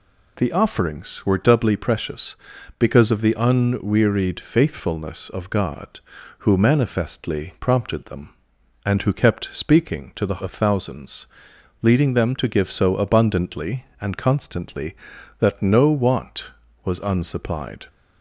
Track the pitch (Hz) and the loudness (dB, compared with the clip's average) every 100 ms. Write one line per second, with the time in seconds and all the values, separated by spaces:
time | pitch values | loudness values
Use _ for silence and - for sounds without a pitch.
0 | _ _ _ - 127 170 214 - 85 73 | _ _ _ -4 -2 0 -2 0 -4 -6
1 | - - - 95 123 117 113 101 - 110 | -10 -6 -2 2 4 4 2 0 -2 -4
2 | - - - - - - - _ 117 123 | -4 -10 -12 -12 -20 -20 -20 _ 4 6
3 | 110 107 110 - 120 127 120 123 101 107 | 6 2 0 2 0 2 0 -2 0 2
4 | 107 101 92 90 - 113 143 - 92 80 | 2 2 -2 -4 -2 2 2 0 -4 -4
5 | 78 - - 95 87 107 90 69 - - | -8 -10 -8 -10 -4 -2 -2 -6 -14 -18
6 | _ - - _ - 95 110 151 113 - | _ -20 -20 _ 2 4 4 4 0 -4
7 | 80 - - 78 85 - - 127 - 80 | -6 -8 -6 -6 -6 -6 0 0 0 -10
8 | - 71 73 _ _ _ _ _ - 101 | -10 -16 -16 _ _ _ _ _ -2 0
9 | 107 - 117 - - - - 160 - 78 | 0 2 2 2 -10 -10 2 2 2 -10
10 | 69 - 95 92 92 - 107 101 - 67 | -10 -8 -6 -6 -8 -2 0 0 -4 -12
11 | 69 - - - - - _ _ 113 123 | -10 -12 -12 -20 -20 -20 _ _ 2 4
12 | 143 123 117 131 123 107 92 - 95 98 | 4 2 0 0 0 0 -2 0 0 2
13 | 98 113 113 98 87 - 80 127 - _ | 2 4 4 0 -2 -6 -6 -6 -10 _
14 | 101 92 127 143 - 90 87 - 76 - | -8 -2 0 0 -4 -8 -8 -8 -8 -10
15 | - - - _ 104 - 98 110 151 147 | -20 -20 -20 _ 0 2 2 4 4 2
16 | 120 127 - - - _ _ _ - 90 | 2 0 -4 -14 -14 _ _ _ -6 -4
17 | 101 92 85 87 - 78 60 52 - _ | -2 -2 -2 -6 -6 -6 -8 -14 -20 _
18 | _ _ | _ _